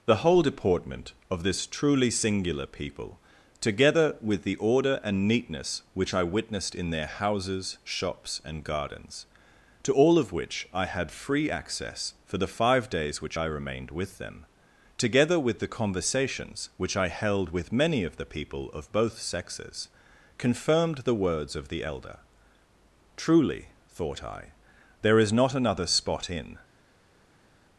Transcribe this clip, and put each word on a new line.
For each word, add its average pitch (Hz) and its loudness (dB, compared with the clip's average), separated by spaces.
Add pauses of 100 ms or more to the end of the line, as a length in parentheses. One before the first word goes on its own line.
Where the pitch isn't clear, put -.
The 110 6
whole 170 6
deportment 90 0 (160)
of 87 -4
this 92 0
truly 139 2
singular 92 0
people, - -10 (380)
together 156 4
with 107 0
the 95 0
order 131 2
and 98 0
neatness 85 -2 (100)
which 92 0
I 92 2
witnessed 95 -2
in 87 -4
their 78 -2
houses, 95 -4
shops, - -6
and 78 -10
gardens, - -8 (580)
to 143 0
all 156 6
of 123 0
which - -6
I 92 0
had 87 -4
free 143 -4
access - -8 (120)
for - -6
the 92 0
five 117 2
days 76 -4
which 78 -8
I 82 -2
remained 67 -8
with 87 -6
them, 50 -14 (540)
together 143 4
with 120 0
the 101 -4
conversations - -4
which 92 -4
I 92 2
held 98 0
with 85 -4
many 139 2
of 76 -6
the 80 -8
people 69 -8
of - -12
both 113 0
sexes, - -10 (520)
confirmed 156 2
the 123 0
words 85 0
of 71 -8
the 69 -6
Elder. 67 -10 (1000)
Truly, 139 4 (180)
thought 71 -6
I, 50 -12 (480)
there 110 8
is 104 4
not 127 4
another 101 0
spot - -2
in 62 -8 (1200)